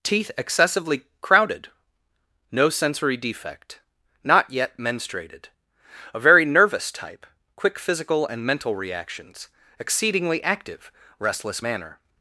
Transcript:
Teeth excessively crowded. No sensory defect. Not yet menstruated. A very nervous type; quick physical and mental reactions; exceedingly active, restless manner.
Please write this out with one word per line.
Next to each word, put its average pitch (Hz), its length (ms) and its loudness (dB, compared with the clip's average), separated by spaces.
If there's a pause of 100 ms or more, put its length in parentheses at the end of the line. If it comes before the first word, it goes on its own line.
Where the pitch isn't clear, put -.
Teeth 208 340 0
excessively 160 640 0 (180)
crowded. - 480 2 (800)
No 131 180 4
sensory 147 480 -2
defect. 110 640 -10 (440)
Not 160 260 4
yet 131 280 -4
menstruated. 117 680 -6 (680)
A 113 60 -8
very 160 260 8
nervous 160 460 4
type; - 340 -14 (300)
quick 196 220 0
physical 160 480 -2
and 117 200 -8
mental 131 300 -2
reactions; - 760 -10 (280)
exceedingly 175 640 0
active, - 480 -4 (280)
restless 107 440 -4
manner. 98 380 -6 (220)